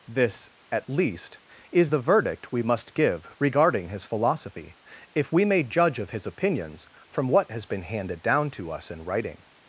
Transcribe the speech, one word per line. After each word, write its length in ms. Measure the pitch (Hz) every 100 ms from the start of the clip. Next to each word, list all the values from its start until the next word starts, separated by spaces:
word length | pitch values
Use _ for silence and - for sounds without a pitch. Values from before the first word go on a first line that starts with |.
| -
This, 420 | 120 117 - - _ _
at 180 | 110 -
least, 500 | 139 156 85 - - _ - -
is 200 | 175 160
the 100 | 147
verdict 520 | 123 214 101 82 -
we 120 | 120
must 300 | 113 117 -
give 360 | - 143 85 - -
regarding 500 | 143 139 165 117 87
his 160 | 101 -
philosophy, 720 | 110 113 151 - 90 82 - - - - 156
if 160 | 139
we 140 | 165 208
may 180 | 190
judge 360 | 123 160 170 120
of 120 | 101
his 140 | 110 101
opinions 640 | - - 139 80 78 - - -
from 180 | - 131
what 240 | 175 -
has 140 | 113 -
been 160 | 98
handed 400 | 87 110 90 85
down 280 | 113 139 147
to 180 | 139 85
us 180 | 78 -
in 120 | 82
writing. 400 | 82 101 101 76 - _